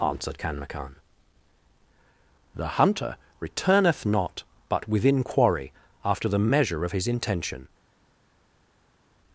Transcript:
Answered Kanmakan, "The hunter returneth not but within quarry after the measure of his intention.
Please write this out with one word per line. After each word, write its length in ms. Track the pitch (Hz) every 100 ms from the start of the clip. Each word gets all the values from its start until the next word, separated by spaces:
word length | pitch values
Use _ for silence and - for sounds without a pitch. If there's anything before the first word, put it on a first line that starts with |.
Answered 380 | 78 71 - 76
Kanmakan, 560 | 85 73 69 73 69 69 _ _ _ _ _ _ _ _ _ _ _ _ _ _ _ -
"The 220 | 78 -
hunter 400 | 165 208 - - _ _
returneth 680 | - - - 196 185 - 104
not 380 | 104 90 - - _ _
but 180 | 95 -
within 340 | 107 123 139
quarry 520 | 123 - 117 82 67 - _ _ 101
after 240 | 98 107
the 80 | 101
measure 480 | 110 143 131 80 87
of 60 |
his 140 | 98 95
intention. 600 | 120 113 90 - 65 67 _ _ _ _ _ _ _ _ _ _ _ _ _ _ _ _